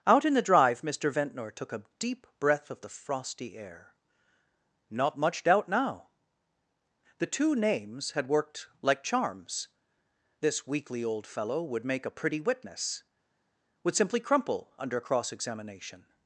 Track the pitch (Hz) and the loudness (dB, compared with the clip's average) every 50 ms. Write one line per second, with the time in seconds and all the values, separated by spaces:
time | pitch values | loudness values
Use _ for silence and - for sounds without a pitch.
0 | _ 196 214 285 302 311 277 247 190 190 185 160 135 123 120 - - 151 139 - | _ 8 6 6 6 4 2 2 4 6 8 8 8 8 4 0 -4 -6 -4 0
1 | - 151 135 147 143 143 120 131 113 107 101 - 135 - 117 107 101 _ _ _ | -2 0 2 0 -2 -2 -4 -10 -10 -10 -10 -12 -10 -8 -8 -10 -10 _ _ _
2 | 220 240 254 _ - _ _ _ 143 147 147 147 _ - 131 _ - 104 - - | -6 -6 -6 _ -12 _ _ _ 2 2 2 2 _ -14 -14 _ -14 -18 -18 -16
3 | - - 139 131 127 - - - 131 107 90 110 104 92 85 85 90 - _ _ | -6 -6 -6 -4 -4 -8 -10 -10 -12 -12 -10 -14 -14 -14 -16 -18 -20 -20 _ _
4 | _ _ _ _ _ _ _ _ _ _ _ _ _ _ _ _ _ _ 110 117 | _ _ _ _ _ _ _ _ _ _ _ _ _ _ _ _ _ _ -2 0
5 | 135 147 - 143 147 170 160 - - 165 180 208 - - 190 233 269 233 113 87 | 0 0 0 0 -2 0 -2 0 4 4 4 4 4 0 0 0 0 -2 -4 -8
6 | - _ _ _ _ _ _ _ _ _ _ _ _ _ _ _ _ _ _ _ | -16 _ _ _ _ _ _ _ _ _ _ _ _ _ _ _ _ _ _ _
7 | _ _ _ _ 170 170 - - 285 320 302 240 208 214 196 120 104 104 113 135 | _ _ _ _ -6 -6 -2 0 2 2 2 2 2 2 0 0 -4 -8 -12 -10
8 | 143 - - 151 131 127 147 151 151 _ - - - _ _ _ - 135 139 - | -10 -4 -4 -4 0 2 2 0 0 _ -12 -16 -16 _ _ _ 2 2 2 2
9 | - - 240 254 233 127 95 98 90 - - - - - _ _ _ _ _ _ | 0 -2 0 0 0 -2 -4 -10 -12 -10 -10 -10 -10 -12 _ _ _ _ _ _
10 | _ _ _ _ _ _ _ _ - 151 143 - - 127 143 151 - - 123 120 | _ _ _ _ _ _ _ _ -2 -2 -2 -2 -6 -4 -4 -4 -4 -6 -6 -4
11 | 117 113 110 107 104 - - 120 107 107 127 160 170 147 120 113 113 131 131 131 | -2 -2 -4 -4 -6 -8 -6 -6 -4 -2 -2 -4 -4 -4 -6 -4 -2 -2 -4 -4
12 | - 127 _ - - 156 156 156 151 226 254 247 - 95 85 - - - - - | -4 -8 _ -4 -4 -4 -4 -2 -2 -4 -4 -4 -8 -18 -12 -8 -8 -8 -8 -10
13 | _ _ _ _ _ _ _ _ _ _ _ _ _ _ _ _ _ 175 160 - | _ _ _ _ _ _ _ _ _ _ _ _ _ _ _ _ _ -2 2 2
14 | 214 180 - 240 233 - 277 285 - - 110 92 - _ _ - 139 131 123 120 | 0 2 0 -4 0 2 2 2 2 0 -4 -4 -4 _ _ -8 -6 -4 -4 -4
15 | 117 - 135 120 117 - 117 - - 127 113 107 107 104 98 92 - - - 90 | -2 0 0 0 0 -4 -8 -8 -8 -8 -8 -10 -12 -14 -14 -14 -16 -16 -16 -18
16 | _ _ _ _ _ | _ _ _ _ _